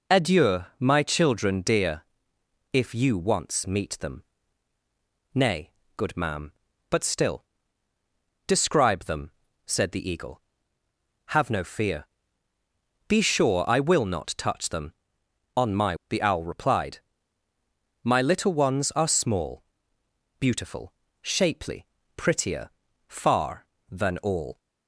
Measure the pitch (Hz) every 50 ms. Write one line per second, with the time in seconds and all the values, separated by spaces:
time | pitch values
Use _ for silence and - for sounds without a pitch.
0 | _ _ 185 196 156 156 185 180 143 104 92 90 87 - _ _ 127 131 143 147
1 | 143 - - - 170 147 120 92 - 101 95 95 90 - 113 104 92 85 78 78
2 | _ _ _ _ _ _ _ _ _ _ _ _ _ _ - 131 117 - - 113
3 | 131 139 113 90 82 104 110 90 73 - - - - 95 92 104 95 - - -
4 | - 73 65 - _ _ _ _ _ _ _ _ _ _ _ _ _ _ _ _
5 | _ _ _ _ _ _ _ 127 135 117 92 78 76 _ _ _ _ _ _ -
6 | 107 87 - 87 87 80 76 73 76 76 _ _ _ _ _ _ _ _ - 165
7 | - - - - 156 107 73 - _ _ _ _ _ _ _ _ _ _ _ _
8 | _ _ _ _ _ _ _ _ _ - 190 - - - - 156 131 113 101 87
9 | - - 82 76 71 - _ _ _ _ _ _ _ - - - 107 87 - 95
10 | 87 92 87 78 - 62 67 _ _ _ _ _ _ _ _ _ _ _ _ _
11 | _ _ _ _ _ - - 156 143 - 117 95 87 - - - 107 101 82 76
12 | - _ _ _ _ _ _ _ _ _ _ _ _ _ _ _ _ _ _ _
13 | _ _ 208 220 196 - - - 175 120 95 87 - - 117 135 139 156 185 156
14 | 113 95 87 76 - - - - - 107 - - - - - 82 73 73 _ _
15 | _ _ _ _ _ _ _ _ _ _ _ 123 127 110 98 101 104 98 85 -
16 | _ _ 110 107 104 104 95 82 82 85 82 - - 139 120 92 76 71 - -
17 | _ _ _ _ _ _ _ _ _ _ _ _ _ _ _ _ _ _ _ _
18 | _ 117 123 127 127 143 185 180 - 208 170 147 143 131 131 139 139 - - -
19 | 160 156 - - - 123 110 90 78 65 62 - _ _ _ _ _ _ _ _
20 | _ _ _ _ _ _ _ _ 135 127 113 - - - - 64 55 - _ _
21 | _ _ _ _ - - - - 196 170 - _ - - - 90 - _ _ _
22 | _ _ _ - - 175 160 - - 101 78 65 58 - _ _ _ _ _ _
23 | _ _ - - - 160 131 95 76 65 - - _ _ _ _ _ _ 92 87
24 | 104 92 92 - - 104 95 85 73 62 - _ _ _ _ _ _